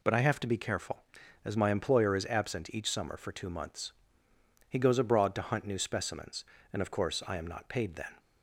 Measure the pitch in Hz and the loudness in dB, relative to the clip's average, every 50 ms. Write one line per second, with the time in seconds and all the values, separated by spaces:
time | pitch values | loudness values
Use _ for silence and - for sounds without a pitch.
0 | _ 110 110 117 127 147 143 - - 120 117 107 - - 104 87 - - - - | _ 2 2 4 4 4 2 2 0 0 0 0 0 -2 -2 -2 -2 -6 -10 -10
1 | _ _ - - - - - _ _ - 104 110 104 104 101 101 - - 135 120 | _ _ -20 -20 -20 -20 -20 _ _ -4 2 4 4 4 4 2 2 4 6 6
2 | 110 101 98 95 - - 120 107 101 - - 87 85 - - 110 107 - - 107 | 6 6 4 2 0 0 0 0 0 -2 -6 -8 -8 -6 -8 -6 -4 -4 -4 -4
3 | 92 73 - - - 101 - - - 92 87 82 73 78 - - - - _ _ | -4 -6 -8 -8 -10 -10 -10 -8 -8 -6 -6 -6 -6 -8 -8 -12 -12 -12 _ _
4 | _ _ _ _ _ _ _ _ _ _ _ _ _ _ - 131 131 131 123 123 | _ _ _ _ _ _ _ _ _ _ _ _ _ _ -2 4 4 6 6 4
5 | 127 107 117 110 98 98 95 110 98 - 120 107 - 104 98 92 - - - 101 | 4 4 6 6 6 4 2 -4 -2 -2 -2 -2 -2 -4 -4 -4 -2 -2 -2 -4
6 | - - - 73 - - - - - - - - - _ - 101 95 - - - | -4 -4 -8 -10 -12 -10 -12 -12 -12 -14 -20 -20 -18 _ -4 -4 -2 -2 0 0
7 | 95 78 - - - - 98 85 82 85 - - - _ - 131 113 92 78 78 | 0 0 0 -4 -6 -6 -6 -6 -6 -6 -8 -10 -12 _ -2 -2 -2 -2 -4 -10
8 | - - - - _ _ _ _ | -12 -12 -12 -20 _ _ _ _